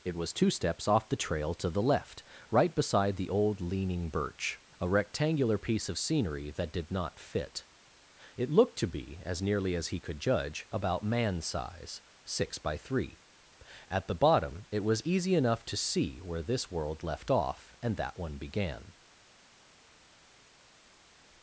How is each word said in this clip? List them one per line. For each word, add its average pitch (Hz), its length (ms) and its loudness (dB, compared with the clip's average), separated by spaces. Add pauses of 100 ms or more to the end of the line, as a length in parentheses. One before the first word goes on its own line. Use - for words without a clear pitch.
It 87 120 -2
was 82 180 -2
two 196 160 4
steps - 380 -2
off 107 220 4
the - 60 2
trail 78 400 -2
to - 140 -2
the 87 120 0
left, 127 420 0 (260)
right 135 240 4
beside 101 440 2
the 92 120 -2
old 104 320 2
leaning 87 480 0
birch, 78 500 -4 (200)
a 92 100 0
rectangular 117 680 2
piece 107 320 -2
of 92 100 -4
scenery 76 540 0
that 82 200 -4
did 82 180 -4
not 92 300 -2
fit. - 440 -6 (720)
It 127 140 -2
looked 220 280 4
to 104 100 0
be, 76 360 -8
as 90 180 -4
nearly 98 340 2
as 85 120 -2
he 90 120 -4
could 76 200 -8
judge, 73 520 -2
about 101 320 0
man 107 380 0
size, - 580 -8 (240)
six - 340 -4
by 78 180 -2
three. 113 420 -4 (720)
At 95 180 0
the 95 60 -2
bottom 101 580 4
it 104 120 0
was 110 200 2
easy 180 300 2
enough 120 320 4
to - 100 -4
see 78 420 -2
where 85 240 -4
this 113 300 -2
world 78 320 -2
left 78 260 -6
off 85 520 0
and 117 140 0
that 67 220 -4
one 78 200 -6
began. 76 560 -4 (2500)